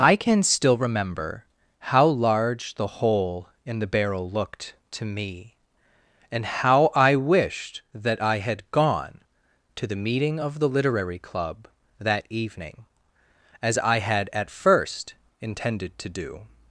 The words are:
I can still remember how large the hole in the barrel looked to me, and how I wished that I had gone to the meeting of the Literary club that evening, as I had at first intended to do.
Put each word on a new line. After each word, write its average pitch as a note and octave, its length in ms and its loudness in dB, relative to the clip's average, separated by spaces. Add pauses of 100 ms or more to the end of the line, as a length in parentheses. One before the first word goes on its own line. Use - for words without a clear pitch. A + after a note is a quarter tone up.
I D#3 140 8
can G#3+ 260 2
still B2 360 4
remember G2+ 680 -4 (320)
how C3 300 4
large A#2 680 0
the - 280 -6
hole F#2 480 0 (180)
in A#2 100 -6
the G#2+ 160 -4
barrel G2 380 -2
looked - 420 -6 (200)
to - 120 -8
me, G2+ 520 -10 (720)
and A#2 120 -4
how C3+ 520 4
I C3+ 200 6
wished C#3 680 0 (100)
that A2+ 260 -2
I A2 200 0
had G#2 320 -4
gone B2 480 0 (560)
to - 100 -6
the G#2 100 -4
meeting B2+ 440 -2
of D3 180 -6
the D3+ 120 2
Literary A2+ 500 0
club F2 480 -8 (320)
that G#2 320 0
evening, A2 540 -8 (760)
as A#2 160 0
I A2+ 220 2
had G2+ 340 -2
at G#2 160 -4
first - 640 2 (260)
intended G#2+ 600 -6
to G#2 100 -10
do. E2 320 -8 (280)